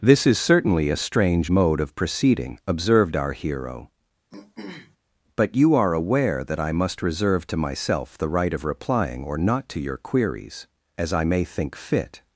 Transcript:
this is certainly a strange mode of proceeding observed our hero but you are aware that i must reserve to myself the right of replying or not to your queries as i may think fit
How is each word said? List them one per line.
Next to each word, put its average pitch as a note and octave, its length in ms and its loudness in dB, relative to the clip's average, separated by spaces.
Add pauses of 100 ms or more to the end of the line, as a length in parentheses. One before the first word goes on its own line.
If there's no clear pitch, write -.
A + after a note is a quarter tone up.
this C3 220 6
is B2 140 4
certainly F2 520 2
a D2 160 -2
strange E2+ 460 2
mode E2+ 320 4
of C#2+ 140 -4
proceeding E2+ 720 0
observed F2+ 500 2
our C#2+ 160 -4
hero B1+ 560 -8 (1500)
but G#2+ 180 0
you D3+ 200 6
are G#2 180 4
aware E2+ 500 0
that D2+ 160 -4
i D#2 140 -2
must F2 300 -2
reserve F2+ 460 0
to F2+ 100 -4
myself C#2+ 580 -4
the D#2+ 120 -4
right E2+ 260 0
of C#2+ 100 -6
replying D2 600 -4
or D2 120 -6
not A2 340 0
to E2 100 -6
your C2+ 160 -6
queries B1+ 720 -4 (280)
as E2+ 160 -4
i E2 120 0
may F2+ 180 2
think - 320 -6
fit - 460 -4 (140)